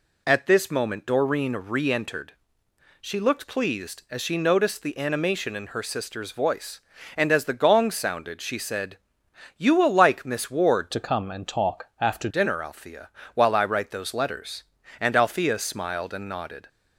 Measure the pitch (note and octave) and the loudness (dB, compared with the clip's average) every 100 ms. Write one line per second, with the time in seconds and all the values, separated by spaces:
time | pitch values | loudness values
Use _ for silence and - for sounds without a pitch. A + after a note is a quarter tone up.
0 | _ _ - C#3 - F#3+ - C#3+ A#2 G2+ | _ _ 2 2 6 4 4 -2 -2 -4
1 | - B2+ C3+ D3 C3+ A#2 F#2+ B2 D3 A#2+ | 0 2 2 0 -2 -4 -4 -2 0 -2
2 | A2 E2+ C#2+ _ _ _ _ _ _ _ | -4 -10 -12 _ _ _ _ _ _ _
3 | - G3+ G#3+ C#4+ - C4 A3 G#2+ F2 - | -8 0 0 0 -4 -2 -2 -2 -6 -14
4 | _ B2+ - E3+ E3 F#3+ G#3 - D3+ C3+ | _ -8 -4 0 4 4 2 -2 -8 -6
5 | D3 D3+ E3+ F#3+ - G#2+ G2+ A2+ - B2 | -4 0 -2 -2 -6 -8 -8 -8 -6 -8
6 | - A2+ G#2 - D#3 A2+ - - _ - | -8 -10 -10 -2 -2 -2 -8 -16 _ -20
7 | - - D#3 D#3 C#3 B2 D3+ A3 C3+ - | -12 -2 2 2 2 2 6 6 4 -2
8 | G#2+ F2 E2+ E2 - A#2 - G#2 G2 - | -4 -6 -10 -10 -8 -8 -6 -6 -6 -12
9 | _ _ _ _ - _ G3+ E4+ E4 F#3+ | _ _ _ _ -20 _ 4 6 6 8
10 | F3 A#2 C3 A#2+ - C#3 F3 A2 E2+ A#2 | 6 6 -4 -6 -4 2 4 4 0 -8
11 | - A#2+ G2 F#2+ G2 - F#2+ - - _ | -2 -4 -4 -10 -6 -2 -2 -2 -18 _
12 | A#2 - A2+ E3 G3+ E2+ D#2 - E2+ D#2+ | -2 -2 -6 -2 -2 -2 -8 -14 -18 -18
13 | - - - - A#2 G#2+ G#2 G#2 G#2 G2 | -18 -20 -8 4 4 4 2 0 -2 -8
14 | F#2 A2+ C3+ - - - _ _ - - | -6 -4 -4 -6 -12 -14 _ _ -20 -4
15 | A#2 A#2+ A#2+ - E3 G#2+ - G#2 F2 F2 | 2 4 2 2 -2 -2 -4 -6 -6 -6
16 | F#2 G2 G2 F#2 D#2+ C#2 - _ _ | -6 -8 -8 -10 -10 -14 -18 _ _